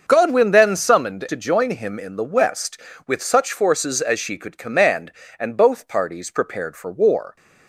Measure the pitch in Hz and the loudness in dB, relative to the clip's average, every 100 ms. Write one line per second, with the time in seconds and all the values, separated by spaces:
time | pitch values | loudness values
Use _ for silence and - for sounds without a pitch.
0 | - 302 349 254 220 196 214 190 - 214 | 4 4 4 2 4 6 4 2 2 2
1 | 113 95 - 131 113 190 254 139 107 101 | 2 -8 -8 -6 0 0 0 -4 -8 -10
2 | 95 98 120 220 - - - - - - | -10 -8 -4 0 0 -2 -12 -12 -20 -20
3 | - - - 262 - - 196 156 147 131 | -6 -6 2 2 2 -2 0 0 -2 -4
4 | - 117 - 95 107 - 117 139 185 85 | -2 -2 -4 -10 -12 -14 -4 2 2 2
5 | 82 _ - - 113 113 233 247 _ 104 | -8 _ -20 -10 -8 2 2 2 _ -2
6 | 87 85 90 - - 104 82 - 92 95 | -2 -6 -8 -4 -4 -6 -10 -10 -14 0
7 | 214 104 - _ _ _ | 2 2 -4 _ _ _